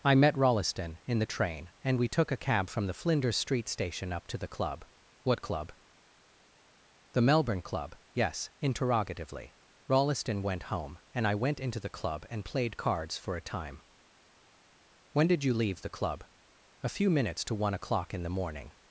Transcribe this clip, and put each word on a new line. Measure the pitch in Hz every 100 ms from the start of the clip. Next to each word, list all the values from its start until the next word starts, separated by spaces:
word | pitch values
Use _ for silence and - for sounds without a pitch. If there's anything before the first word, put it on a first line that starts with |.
"I | 139
met | 135 147 139
Rolleston | 135 113 95 - 85 80
in | - 117
the | 107
train, | - 95 80 87 -
and | 135 127
we | 120
took | - 156
a | 131
cab | - 110 92
from | - 98
the |
Flinders | - 170 156 127 -
Street | - 127 -
station | - 92 - 92
up | 85 -
to | 95
the | -
Club." | - 85 73 - _ _ _
"What | 131 120
Club?" | - 80 78 - _ _ _ _ _ _ _ _ _ _ _ _ _
"The | 127
Melbourne | 120 156 123 95
Club." | - 90 73 - _
"Yes?" | - 98 - - _
interrogatively. | 143 123 123 120 98 87 78 69 57 _ _ _ -
"Rolleston | 131 143 139 - 101
went | 98 92 -
home, | 90 71 80 _
and | 127 110
I |
went | 104 127 147
into | 131 110
the | 95
Club | - 90 78 -
and | 113
played | - 139 120 -
cards | 135 90 80 -
for | -
a | 87
time." | - 92 76 69 - _ _ _ _ _ _ _ _ _ _ _ _
"When | 143 165
did | 170
you | 139
leave | 113 110 92
the | 85
Club?" | - 90 78 - _ _ _ _ _
"A | 127
few | - 202
minutes | 156 107 82
to | -
one | 107 104
o'clock | 101 - 104 85
in | 92
the | 85
morning." | 95 87 76 - - _